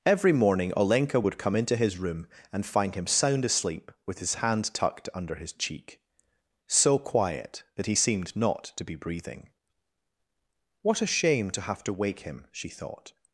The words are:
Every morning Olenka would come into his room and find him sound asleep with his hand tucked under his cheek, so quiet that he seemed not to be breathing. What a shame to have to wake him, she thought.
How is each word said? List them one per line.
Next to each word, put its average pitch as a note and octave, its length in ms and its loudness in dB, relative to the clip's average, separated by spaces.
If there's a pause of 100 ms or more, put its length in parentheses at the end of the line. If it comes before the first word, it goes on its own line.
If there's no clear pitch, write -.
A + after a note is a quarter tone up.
Every F#3 300 6
morning F#2+ 420 4
Olenka B2 460 4
would G2 180 2
come G2+ 200 0
into A#2 180 2
his G#2+ 240 2
room E2 300 -4 (240)
and G2 120 -2
find G3 300 0
him F3+ 100 -4
sound C#3 400 0
asleep - 460 -2 (160)
with F#2+ 120 -6
his - 160 -4
hand A2 380 0
tucked - 400 -2
under E2+ 220 -6
his D#2+ 160 -10
cheek, - 500 -10 (680)
so C#3 320 4
quiet F2+ 640 -2 (100)
that G2 120 -4
he G#2+ 100 0
seemed G2+ 420 0
not G#2+ 380 -2
to - 80 -10
be E2 140 -8
breathing. E2+ 540 -10 (1300)
What G#3+ 200 0
a G#3+ 60 0
shame C3 440 2
to G2 100 -6
have G2+ 240 -6
to G#2 80 -2
wake G2 280 -2
him, C#2 300 -12
she - 160 -12
thought. - 460 -12 (200)